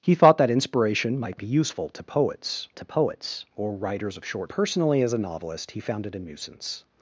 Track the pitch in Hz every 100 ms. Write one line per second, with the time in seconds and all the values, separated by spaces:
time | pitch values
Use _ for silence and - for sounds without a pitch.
0 | - 175 160 160 127 120 - 131 107 104
1 | 120 135 113 90 104 143 147 - 78 -
2 | - 147 131 - - - - - - 160
3 | 143 - - - - - 104 101 101 101
4 | 101 92 - 101 90 - 202 180 160 139
5 | 123 117 98 82 82 80 - 107 - 107
6 | 104 95 85 73 - - - - _ _